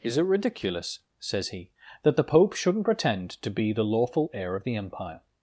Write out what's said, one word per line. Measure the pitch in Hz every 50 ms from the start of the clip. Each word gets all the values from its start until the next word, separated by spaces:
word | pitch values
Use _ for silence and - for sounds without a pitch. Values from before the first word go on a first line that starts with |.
"Is | - 117 120
it | 147 175
ridiculous," | 190 190 202 202 247 - - - 95 87 85 87 - - - _ _ _ _
says | - - - 101 92 -
he, | - 92 87 _ _ _ - - - - -
"that | 151 139
the | - 139
pope | - 151 160 190 208 -
shouldn't | - - 180 185 220 196
pretend | 226 214 - - 143 104 95 90 87 - -
to | - 113
be | 98 - 110 107
the | 107 113 107
lawful | 107 107 113 123 120 - 160 151 - -
heir | 104 92 90 92
of | 98 -
the | 131 117
empire? | 107 98 90 - - 95 87 - - _ _ _ _